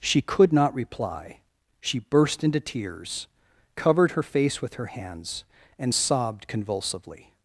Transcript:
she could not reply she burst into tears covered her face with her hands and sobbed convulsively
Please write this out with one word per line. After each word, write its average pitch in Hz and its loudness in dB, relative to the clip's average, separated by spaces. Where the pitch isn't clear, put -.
she - 2
could 185 4
not 143 4
reply 95 -8
she - -4
burst 147 4
into 151 2
tears 90 -8
covered 165 4
her 156 -2
face 143 0
with - -8
her 101 -8
hands 87 -12
and 127 0
sobbed 117 -2
convulsively 98 -6